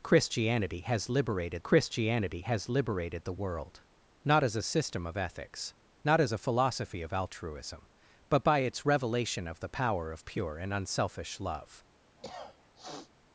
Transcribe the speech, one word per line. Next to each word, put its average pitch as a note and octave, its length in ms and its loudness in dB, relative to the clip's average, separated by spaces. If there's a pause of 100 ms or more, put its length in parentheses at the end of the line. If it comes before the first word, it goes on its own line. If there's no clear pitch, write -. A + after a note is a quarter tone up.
Christianity A2 760 4
has A2+ 280 0
liberated F#2+ 560 0
christianity A2 800 2
has A2+ 280 -2
liberated G#2+ 560 -2
the F#2 100 -4
world, E2+ 460 -6 (440)
not D3 180 6
as A2+ 140 0
a G#2 60 0
system - 420 -2
of E2 120 -6
ethics, - 580 -6 (280)
not D#3 160 4
as B2 140 2
a A2 60 -2
philosophy A#2 640 0
of D#2+ 100 -6
altruism, F2+ 760 -6 (400)
but C#3 140 4
by D3+ 180 6
its - 260 -2
revelation A#2+ 600 2
of E2 140 -8
the F2 80 -6
power F#2+ 420 0
of D#2+ 140 -10
pure D#2 320 -4
and F#2+ 160 -4
unselfish F#2+ 640 -2
love. E2+ 460 -6 (1500)